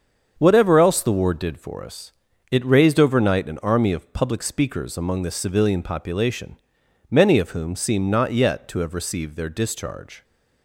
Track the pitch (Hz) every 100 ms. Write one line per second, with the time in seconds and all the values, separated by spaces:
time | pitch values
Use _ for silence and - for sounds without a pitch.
0 | _ _ _ _ 160 214 202 156 175 -
1 | 127 98 92 82 87 73 - 50 - -
2 | - _ _ _ _ 127 127 131 156 147
3 | 147 127 104 95 82 78 104 117 110 92
4 | _ - 123 113 - - 139 85 64 -
5 | 87 92 90 - 98 98 107 95 85 80
6 | - 87 120 - - - _ _ _ _
7 | _ 127 208 131 82 85 80 90 - 104
8 | 95 107 127 117 120 69 - 90 82 85
9 | - 90 78 78 80 80 113 - 69 50
10 | 50 - _ _ _ _